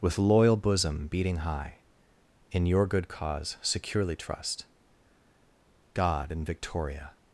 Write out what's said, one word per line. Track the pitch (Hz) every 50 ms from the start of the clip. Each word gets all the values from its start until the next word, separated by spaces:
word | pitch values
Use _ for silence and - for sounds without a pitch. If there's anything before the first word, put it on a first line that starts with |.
With | - 87 -
loyal | - 98 101 107 110 113 117 113
bosom | 107 101 104 101 92 - 80 76 76 73
beating | 76 - 90 92 92 90
high, | 80 80 82 78 71 73 - - - _ _ _ _ _ _ _ _ _ _ _ _ _ _
In | - 92 87
your | 87 90 95 101
good | 90 101 95 87
cause | - - - 82 78 76 73 76 - - -
securely | - - - - - - - 107 98 87 80
trust; | - - - - - - - - - - _ _ _ _ _ _ _ _ _ _ _ _ _ _ _ _ _ _ _ _ _ _ _ _ _ _
"God | 98 92 87 80 73 73 73
and | 82 80 80
Victoria!" | 82 82 - - - - 87 78 71 69 71 69 71 - _ _ _